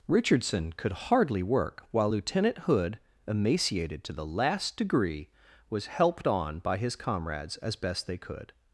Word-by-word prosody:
Richardson 80 +1 +3
could - - -3
hardly 90 - +3
work, 130 +8 0
while 110 -2 +3
Lieutenant 190 - +1
Hood, 105 - +1 0.3
emaciated 105 - +1
to - - -7
the 75 0 -8
last 95 - 0
degree, 85 - 0 0.4
was 105 -2 -3
helped 170 0 +2
on 80 -4 0
by 95 +1 -1
his 120 +2 -2
comrades 80 - -4
as 110 -2 -4
best 90 0 -3
they 90 -1 -6
could. - - -12
100 Hz, 150 wpm, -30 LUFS, 85-120 Hz, 0.4 s, Richardson